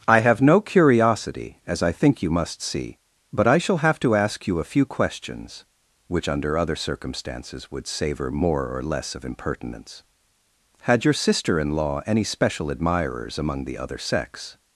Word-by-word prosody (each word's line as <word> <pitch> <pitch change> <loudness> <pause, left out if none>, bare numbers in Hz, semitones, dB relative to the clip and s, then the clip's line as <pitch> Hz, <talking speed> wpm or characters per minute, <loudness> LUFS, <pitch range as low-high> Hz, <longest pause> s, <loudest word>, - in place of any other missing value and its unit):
I 115 0 +9
have 120 +3 +4
no 155 +9 +8
curiosity, 120 - +3
as - - -2
I 85 - +2
think 100 - +2
you 90 - -1
must 85 -1 -2
see, 60 -3 -6 0.3
but 105 - +1
I 145 +9 +6
shall 185 +2 +1
have 155 -1 +2
to 125 -6 +3
ask 105 +1 0
you 95 -4 0
a 80 - -3
few 140 - +2
questions - - -6 0.4
which - - -3
under 75 +2 -2
other 85 -2 -1
circumstances - - -8
would - - -10
savor 75 -4 -4
more 70 -5 -1
or 65 - -6
less - - -5
of - - -14
impertinence. 60 -1 -9 0.8
Had 120 -2 +2
your 150 - +6
sister 195 - +1
in 75 -1 -1
law 75 -2 -2
any 110 0 +1
special 100 - -1
admirers 85 -6 -3
among 75 -3 -4
the 65 -1 -9
other - - -9
sex?" - - -5
85 Hz, 175 wpm, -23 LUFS, 75-120 Hz, 0.8 s, I